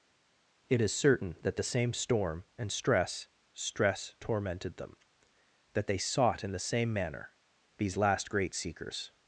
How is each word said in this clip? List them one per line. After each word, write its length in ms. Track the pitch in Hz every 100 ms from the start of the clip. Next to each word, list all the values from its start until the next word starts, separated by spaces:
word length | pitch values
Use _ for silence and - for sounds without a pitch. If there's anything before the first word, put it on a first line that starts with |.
| _ _ _ _ _ _ _
It 100 | 123
is 140 | 104
certain 400 | - 143 127 95 82
that 140 | 98 95
the 60 |
same 300 | 98 123 120
storm 520 | - - 117 90 80 - -
and 160 | 104
stress 560 | - - 104 87 - - _ _
stress 640 | - - - 104 95 - _
tormented 560 | - 110 101 90 92 -
them, 180 | - - _ _ _ _ _ _ _
that 140 | 107 101
they 100 | 98
SOUGHT 480 | - - 120 87
in 60 | 101
the 80 | 92
same 340 | - 120 117
manner, 380 | 104 85 62 53 _ _ _ _ _
these 180 | 101 92
last 320 | 101 95 -
great 240 | 104 90
seekers! 580 | - 85 - - - - _